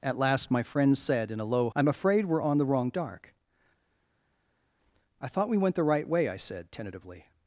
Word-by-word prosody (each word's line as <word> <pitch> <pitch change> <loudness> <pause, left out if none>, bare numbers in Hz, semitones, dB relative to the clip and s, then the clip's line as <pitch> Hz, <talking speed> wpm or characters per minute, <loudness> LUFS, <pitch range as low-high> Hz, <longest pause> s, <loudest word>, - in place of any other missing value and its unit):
At 130 -2 -3
last 135 -1 +1
my 125 -2 +1
friend 140 +1 +2
said, 130 -6 -1
in 110 -1 -7
a 110 - -5
low: 120 +1 0
"I'm 145 0 +3
afraid 195 +8 +2
we're 160 -4 -1
on 145 -1 +1
the 145 - +2
wrong 130 -2 0
dark." - - -8 1.8
"I - - -9
thought 200 +3 -2
we 215 - +2
went 190 -2 +2
the 170 - 0
right 150 0 +1
way," 165 0 +1
I 95 - -8
said, 85 -2 -9
tentatively. 95 -3 -14
140 Hz, 200 wpm, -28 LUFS, 120-155 Hz, 1.8 s, I'm